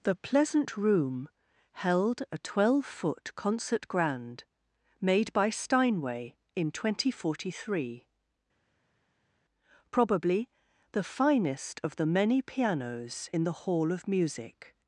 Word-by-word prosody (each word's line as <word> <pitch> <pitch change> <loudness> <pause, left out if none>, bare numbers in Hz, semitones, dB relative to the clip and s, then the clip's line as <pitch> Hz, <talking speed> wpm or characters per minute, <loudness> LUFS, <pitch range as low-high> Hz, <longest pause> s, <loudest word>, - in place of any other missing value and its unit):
The 195 - +2
pleasant 290 - +2
room 150 -11 +2 0.4
held 195 +8 +1
a 155 - -7
twelve 240 - +3
foot - - -5
concert 225 +2 -2
grand, 130 -9 -2 0.6
made 190 +3 +3
by 205 0 +4
Steinway 180 - +1 0.2
in 165 -5 -1
twenty 220 - 0
forty 175 -3 -4
three, 130 - -5 1.8
probably 205 -2 +2 0.4
the - - 0
finest 250 - +1
of 160 -3 -4
the 160 - +1
many 205 +10 +4
pianos 130 - -3
in 165 -2 0
the 175 +2 -4
Hall 165 -2 +2
of 180 +1 -5
Music. 160 - -3
185 Hz, 115 wpm, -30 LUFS, 155-225 Hz, 1.8 s, by